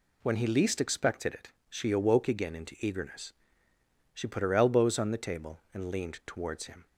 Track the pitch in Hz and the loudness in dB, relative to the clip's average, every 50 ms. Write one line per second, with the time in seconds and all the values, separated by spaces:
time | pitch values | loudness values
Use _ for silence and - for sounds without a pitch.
0 | _ _ _ _ _ 120 113 107 120 113 113 135 190 - - - 131 - - - | _ _ _ _ _ -2 0 0 0 2 4 4 4 2 2 -2 -2 -4 -2 0
1 | - 135 - - - - - - - - _ _ _ _ - - - 113 101 101 | 0 0 0 0 -6 -6 -6 -6 -18 -20 _ _ _ _ -12 -4 -2 0 2 4
2 | 101 110 113 127 127 - 120 101 98 82 82 82 80 - - - - 107 92 95 | 4 6 6 6 4 2 -2 -2 -4 -6 -6 -10 -12 -12 -10 -6 -4 -4 -4 -4
3 | 80 69 - - - - _ _ _ _ _ _ _ _ _ _ _ _ _ _ | -8 -8 -10 -14 -16 -16 _ _ _ _ _ _ _ _ _ _ _ _ _ _
4 | _ _ _ - - 113 - 104 98 92 95 104 120 123 123 120 117 117 110 - | _ _ _ -10 -10 -6 -2 -2 0 4 6 6 6 6 6 6 4 4 2 0
5 | 110 107 113 113 - 104 87 80 78 78 78 - _ _ - 98 92 90 92 95 | -2 -2 -4 -4 -4 -6 -6 -6 -8 -12 -14 -14 _ _ -10 -8 -6 -4 -4 -4
6 | 90 82 80 - _ - - 90 85 82 80 - - - 82 87 87 _ _ | -4 -6 -8 -12 _ -14 -10 -6 -6 -6 -6 -8 -10 -14 -14 -20 -20 _ _